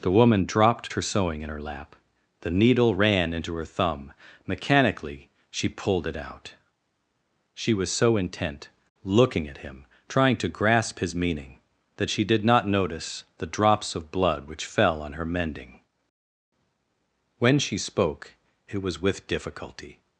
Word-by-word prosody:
The 90 Hz, -, 0 dB
woman 110 Hz, -2 st, +6 dB
dropped 110 Hz, +4 st, +2 dB
her 100 Hz, -, -2 dB
sewing 85 Hz, -5 st, -2 dB
in 75 Hz, 0 st, -9 dB
her 75 Hz, -1 st, -9 dB
lap. 75 Hz, -1 st, -12 dB, 0.5 s
The 85 Hz, -, -5 dB
needle 115 Hz, +4 st, +5 dB
ran 95 Hz, -4 st, +3 dB
into 85 Hz, +1 st, -6 dB
her 80 Hz, -1 st, -6 dB
thumb. 70 Hz, -3 st, -3 dB, 0.3 s
Mechanically, 100 Hz, -, +1 dB, 0.2 s
she -, -, -2 dB
pulled -, -, -3 dB
it -, -, -5 dB
out. -, -, -12 dB, 1.0 s
She 115 Hz, -, 0 dB
was 95 Hz, -4 st, -2 dB
so 115 Hz, -2 st, +3 dB
intent, 80 Hz, -6 st, -6 dB, 0.4 s
looking 95 Hz, -6 st, +3 dB
at 70 Hz, -, -15 dB
him, 65 Hz, -1 st, -16 dB, 0.2 s
trying 135 Hz, -3 st, +4 dB
to 95 Hz, -, -3 dB
grasp 110 Hz, +6 st, +1 dB
his 90 Hz, -2 st, -4 dB
meaning, 75 Hz, -7 st, -4 dB, 0.4 s
that -, -, -3 dB
she 110 Hz, -, 0 dB
did 110 Hz, -2 st, +2 dB
not 120 Hz, -2 st, +5 dB
notice 90 Hz, -5 st, -2 dB
the -, -, -7 dB
drops 105 Hz, -1 st, +1 dB
of 80 Hz, -4 st, -9 dB
blood 90 Hz, -7 st, 0 dB
which 80 Hz, +1 st, -8 dB
fell 75 Hz, -1 st, +2 dB
on 75 Hz, -2 st, -11 dB
her 85 Hz, +2 st, -7 dB
mending. 85 Hz, -2 st, -6 dB, 1.6 s
When 125 Hz, +4 st, +5 dB
she 110 Hz, -7 st, -1 dB
spoke, -, -, -3 dB, 0.3 s
it 100 Hz, -, -7 dB
was 90 Hz, -3 st, -5 dB
with 95 Hz, 0 st, -2 dB
difficulty. -, -, -9 dB
95 Hz, 155 wpm, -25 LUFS, 80-110 Hz, 1.6 s, woman